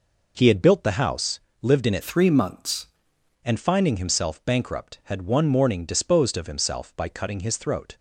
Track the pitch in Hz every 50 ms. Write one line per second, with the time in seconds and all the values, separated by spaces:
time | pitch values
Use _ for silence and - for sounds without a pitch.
0 | _ _ _ _ _ _ _ - 127 120 107 92 - 165 196 - - 107 90 127
1 | 135 87 62 64 - - - - _ _ _ _ - 117 139 143 107 120 98 85
2 | - - - 170 185 185 156 131 101 - - - _ - - - - _ _ _
3 | _ _ _ _ _ _ _ _ _ 117 113 107 - - 180 196 196 165 117 90
4 | 92 87 - - 90 80 78 - _ - 127 127 113 - - 62 - _ - _
5 | _ - 101 95 90 90 117 143 160 151 131 131 135 127 101 87 85 - 87 -
6 | - - 175 170 139 - - 90 80 78 73 73 - - 65 62 - - _ -
7 | 85 85 _ - 95 98 104 95 87 113 110 - - 151 123 76 - - - _